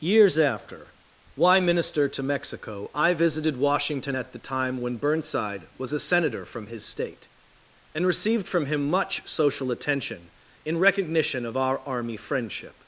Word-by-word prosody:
Years 195 -2 +6
after, 150 -3 -2 0.4
why 180 +5 +6
Minister 170 -5 +2
to 135 - -4
Mexico, 125 -7 -5
I 160 +4 +3
visited 155 -2 +1
Washington 140 0 0
at 130 -2 -5
the - - -13
time 130 -1 -3
when 120 0 -4
Burnside 145 - -1
was 130 +2 -5
a 150 - 0
Senator 165 -9 +2
from 110 -2 -10
his 115 -3 -3
State, - - -5 0.7
and 175 +4 -1
received 210 +2 +3
from 170 -6 0
him 145 -1 -1
much 195 +3 +1
social 140 -4 +1
attention 120 -12 -2 0.3
in 165 +2 -2
recognition 165 -9 +2
of 115 +3 -6
our 130 0 0
army 120 -4 -5
friendship. 115 -2 -4
145 Hz, 155 wpm, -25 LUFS, 130-165 Hz, 0.7 s, Years